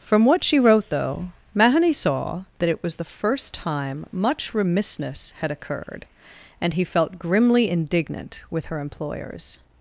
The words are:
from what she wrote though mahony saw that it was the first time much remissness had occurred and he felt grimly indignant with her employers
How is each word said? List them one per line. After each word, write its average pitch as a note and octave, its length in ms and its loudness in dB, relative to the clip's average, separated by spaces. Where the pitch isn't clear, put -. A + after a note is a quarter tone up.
from G#3+ 240 4
what D4 180 4
she D4 160 4
wrote A3 320 6
though D3 420 -4
mahony C#4+ 400 4
saw E3 520 -2
that E3+ 120 0
it - 120 -2
was E3+ 140 -4
the E3 80 -8
first - 500 -4
time C#3+ 580 -6
much G#3+ 420 -2
remissness F3+ 840 -2
had D3+ 120 -4
occurred - 540 -10
and F3 120 0
he F3+ 100 0
felt F3 340 0
grimly A#3 520 4
indignant E3 720 -2
with E3 160 -6
her D#3 120 -6
employers - 800 -8